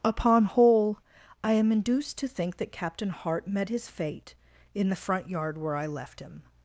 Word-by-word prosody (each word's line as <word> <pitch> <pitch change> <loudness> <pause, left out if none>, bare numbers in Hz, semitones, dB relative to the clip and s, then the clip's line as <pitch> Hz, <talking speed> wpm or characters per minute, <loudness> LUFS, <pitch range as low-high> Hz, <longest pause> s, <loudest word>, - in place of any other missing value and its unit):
Upon 230 0 +5
whole, 215 -1 +5 0.5
I 220 0 +3
am 220 0 +4
induced 245 +7 0
to 275 - -2
think 180 -8 -5
that - - -6
Captain 175 +4 -5
Hart 165 +1 -5
met 195 0 -2
his 235 0 -4
fate 150 - -8 0.4
in 200 -2 +1
the 190 - 0
front 185 0 -3
yard 155 -3 -4
where 155 -1 -4
I 145 +1 -3
left 150 -2 -10
him. - - -17
195 Hz, 190 wpm, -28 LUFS, 165-220 Hz, 0.5 s, Upon